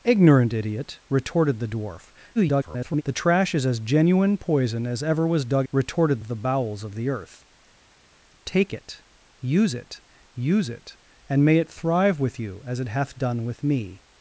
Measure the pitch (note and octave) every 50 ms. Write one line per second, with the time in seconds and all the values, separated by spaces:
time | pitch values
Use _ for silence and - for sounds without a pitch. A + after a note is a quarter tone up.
0 | _ A#3 B3 G3+ F3+ D#3+ C#3+ C3 A#2+ A2+ A#2 A2+ G#2+ G#2+ G#2 A2 C#3+ - - -
1 | _ _ C3+ C3+ C3 - - E3+ D#3+ D3 B2+ G#2+ A#2+ A2 A2 A2 G#2 G2+ E2 E2
2 | - - _ - - - _ A#3 G3 D3 C#3 C#3 C3+ - - B2 B2 - E3+ D3
3 | - C#3 B2+ - - F3 E3+ F#3 G3 - - D3+ B2+ C3 B2 A2+ A2 A2 C3+ D3+
4 | D#3+ F3 F#3 F#3 G3 G3 G#3 - - - D#3+ C#3 B2+ A2+ A2 A#2 A#2+ B2 B2 A2+
5 | D3 D#3 D#3+ D#3 E3 E3 E3+ D#3 C3+ A#2 C#3 C3+ C3 - - C3+ C3 - - E3+
6 | E3 D3+ C#3 A2+ G#2+ A2 A#2+ G#2+ G#2 B2+ C3 C#3 B2 A2 G#2 G2 G#2+ G#2+ G2 A2+
7 | A#2 C3+ C#3 G#2+ E2+ - - - _ _ _ _ _ _ _ _ _ _ _ _
8 | _ _ _ _ _ _ _ _ _ - - F#3 G3+ - - - _ - - -
9 | _ _ _ _ _ _ _ _ - B2 D3 F#3+ A3+ F#3+ B2 A#2+ - _ - -
10 | _ _ _ _ _ _ _ A#2+ A#2+ C#3+ F#3 G#3+ F#3 A#2 A2+ - _ - - _
11 | _ _ _ _ _ - C#3 C#3 C#3+ D3+ D#3 E3 D#3+ - - - - E3 E3 F3+
12 | F#3+ G3+ F#3 C#3+ C3+ A#2+ - - A2+ G2+ F#2 - C3+ B2+ B2 B2 C3 A2 G#2+ C#3
13 | C#3+ - - - C3+ B2 A#2+ A#2 A2+ A#2+ A#2+ - - D3 D3 B2+ G#2+ F#2 F#2 -
14 | _ _ _ _